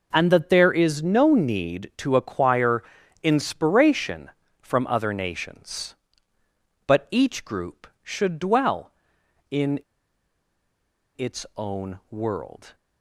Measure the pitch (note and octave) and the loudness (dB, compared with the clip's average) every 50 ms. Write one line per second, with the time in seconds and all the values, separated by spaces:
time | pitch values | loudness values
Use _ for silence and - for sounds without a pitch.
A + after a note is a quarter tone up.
0 | _ _ - D#3 E3+ F3 F#3 F3 D3+ _ F#3 F3+ F3+ F3+ - D#3+ E3+ D#3 D3+ D3 | _ _ 2 2 4 6 4 4 4 _ 4 6 6 4 4 2 0 0 0 -2
1 | D#3 F3 G3 A#3 C#4+ D#4 D#4 A#3 D3 B2 G#2+ G2 E2+ E2+ F2 F2+ G2 - _ - | -4 0 2 4 4 4 4 2 2 0 -2 -2 -4 -4 -6 -8 -10 -14 _ -8
2 | - C#3+ C3 B2+ - - - - C#3 B2+ B2+ B2 B2 A#2+ A#2 A2+ - - - - | -2 0 0 0 0 -2 -4 0 2 2 2 2 2 0 0 -2 -4 -12 -20 -20
3 | _ _ _ _ - D#3+ D3+ D3 - - - _ D#3+ D#3 F3+ A#3+ D4 D#4 C4+ - | _ _ _ _ 0 0 0 0 0 -4 -6 _ -2 2 4 4 4 4 2 0
4 | - - F2 D#2+ C#2+ - _ _ _ _ _ _ _ - - B2+ B2+ - A#2+ A2+ | -6 -8 -10 -12 -14 -20 _ _ _ _ _ _ _ -2 -2 -2 0 0 -2 -2
5 | A2 G#2+ G#2 G2 F#2+ F2+ E2+ - - - - - - - - - - - - _ | -2 -2 -4 -4 -6 -6 -6 -8 -12 -14 -16 -20 -16 -14 -12 -12 -12 -14 -16 _
6 | _ _ _ _ _ _ _ _ _ _ _ _ _ _ _ _ _ - C#3 C#3+ | _ _ _ _ _ _ _ _ _ _ _ _ _ _ _ _ _ 2 2 2
7 | - _ - A#3 C4+ C4 - - - - A2 F#2+ F2 F2 - _ - - _ _ | 2 _ 0 0 0 0 -2 -10 -10 -8 -6 -6 -6 -8 -12 _ -20 -20 _ _
8 | _ - - - G#3 F#3+ E3 D3 F#3 F#3+ A3 B3+ C4+ G#3+ G2+ E2+ - _ _ _ | _ -14 -4 -2 -2 -2 -2 -4 -2 0 0 2 2 0 -4 -4 -10 _ _ _
9 | _ _ _ _ _ _ _ _ _ _ C#3 C#3+ C#3+ C#3 C#3+ C3+ - _ _ _ | _ _ _ _ _ _ _ _ _ _ -4 -2 -2 -2 -2 -4 -8 _ _ _
10 | _ _ _ _ _ _ _ _ _ _ _ _ _ _ _ _ _ _ _ _ | _ _ _ _ _ _ _ _ _ _ _ _ _ _ _ _ _ _ _ _
11 | _ _ _ - B2+ A#2+ - - - - _ - G#2+ G2+ G2 G2 F#2+ F#2+ F#2 F#2+ | _ _ _ -8 -8 -8 -8 -10 -16 -14 _ -10 -8 -6 -6 -6 -8 -8 -10 -14
12 | _ _ A2 G#2+ A2+ A2+ G2+ E2 B1 - G1+ - - - _ _ _ _ _ _ | _ _ -10 -6 -4 -4 -4 -4 -8 -12 -18 -20 -20 -20 _ _ _ _ _ _